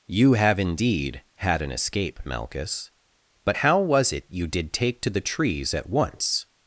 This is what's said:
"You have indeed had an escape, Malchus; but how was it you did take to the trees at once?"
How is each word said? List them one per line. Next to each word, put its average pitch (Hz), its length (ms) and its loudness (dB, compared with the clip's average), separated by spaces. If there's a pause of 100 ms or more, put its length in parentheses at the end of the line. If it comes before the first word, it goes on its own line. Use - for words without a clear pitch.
"You 123 260 6
have 107 260 4
indeed 87 640 0 (120)
had 85 260 0
an 71 100 -4
escape, 80 540 -4
Malchus; 64 680 -8 (520)
but 104 140 0
how 165 240 2
was 139 320 4
it 69 180 -6
you 87 180 -4
did 80 260 -4
take 123 280 -2
to - 80 -2
the 95 120 -2
trees 85 520 -2
at 78 140 -4
once?" - 600 -2 (180)